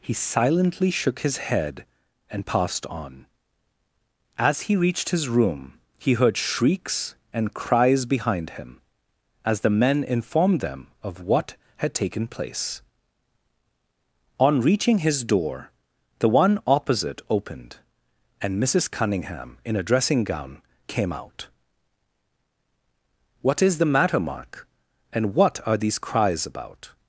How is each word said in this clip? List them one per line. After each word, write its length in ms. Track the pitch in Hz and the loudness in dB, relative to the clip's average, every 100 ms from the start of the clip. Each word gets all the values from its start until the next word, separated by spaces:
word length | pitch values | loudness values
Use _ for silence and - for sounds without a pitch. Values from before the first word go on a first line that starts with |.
He 120 | - | -4
silently 760 | 117 - 120 123 170 180 - 190 | -6 -2 2 2 4 2 0 -2
shook 300 | - - 123 | 0 -2 -2
his 180 | 147 131 | -4 -4
head 480 | - 110 76 71 - _ _ _ _ | -2 0 -2 -8 -20 _ _ _ _
and 180 | 101 - | -10 -2
passed 400 | 104 90 - | -2 -2 -4
on. 400 | - 80 71 65 - _ _ _ _ _ _ _ _ _ _ - | -8 -12 -12 -16 -20 _ _ _ _ _ _ _ _ _ _ 0
As 340 | 123 151 - | 0 0 -2
he 80 | 202 | 2
reached 300 | 175 175 - | 2 0 -2
his 180 | 175 139 | -2 2
room 460 | 120 107 73 67 - _ _ | 2 2 0 -12 -20 _ _
he 160 | 131 | 0
heard 240 | 113 120 104 | 4 4 2
shrieks 800 | - - 120 185 - - - _ _ | -6 2 2 2 -4 -8 -8 _ _
and 200 | 117 107 | -4 -4
cries 520 | - - 120 127 135 | -6 0 4 4 4
behind 460 | 123 131 117 92 80 | 0 -2 0 -2 -4
him, 300 | - 64 64 _ _ _ _ _ _ | -12 -16 -20 _ _ _ _ _ _
as 140 | 110 107 | -2 0
the 100 | 110 | 2
men 360 | 104 127 147 | 4 4 2
informed 560 | 135 120 - 160 190 165 | 0 -2 0 0 2 2
them 260 | 82 67 - _ | -2 -8 -16 _
of 160 | 104 90 | -10 -8
what 360 | 90 131 - - _ - | 0 0 0 -16 _ -4
had 160 | 151 | -4
taken 320 | - 95 104 | -2 -2 -2
place. 560 | 117 - 64 - - - _ _ _ _ _ _ _ _ _ _ _ _ _ _ _ - | -6 -6 -8 -6 -8 -10 _ _ _ _ _ _ _ _ _ _ _ _ _ _ _ 2
On 220 | 135 147 | 4 4
reaching 380 | 123 202 - 214 | 4 2 2 2
his 260 | 156 139 | 2 -2
door, 460 | 117 101 78 65 - _ _ _ _ _ | 2 0 0 -6 -14 _ _ _ _ _
the 100 | 113 | 2
one 300 | 123 190 208 | 4 4 2
opposite 560 | - 143 - 120 76 69 _ | 2 0 2 -2 -2 -8 _
opened, 460 | 104 - 65 60 - _ _ _ _ _ _ | -2 -2 -14 -14 -20 _ _ _ _ _ _
and 160 | 101 98 | -4 -2
Missus 300 | 127 185 - | 0 0 -2
Cunningham 680 | - 107 95 90 78 62 - | -4 -2 -2 -6 -12 -12 -14
in 100 | - | -4
a 80 | 104 | -4
dressing 400 | 90 127 - 139 | 0 0 2 0
gown 380 | 101 80 69 71 _ _ - | 0 -4 -8 -16 _ _ -8
came 240 | - 95 | -2 -2
out. 360 | 76 - - - _ _ _ _ _ _ _ _ _ _ _ _ _ _ _ _ _ _ _ | -4 -10 -18 -20 _ _ _ _ _ _ _ _ _ _ _ _ _ _ _ _ _ _ _
"What 200 | 123 147 | 0 4
is 180 | 190 156 | 2 4
the 120 | 156 | 4
matter, 280 | 135 160 135 | 4 4 0
Mark, 460 | 78 67 - - - _ _ _ _ | -2 -6 -12 -20 -20 _ _ _ _
and 240 | 117 110 | -2 0
what 240 | 117 190 - - | 4 2 2 -2
are 100 | 107 | 0
these 220 | 107 - | 0 -4
cries 460 | - 120 101 82 | -2 2 2 0
about?" 460 | - 60 53 - - _ | -6 -10 -12 -16 -20 _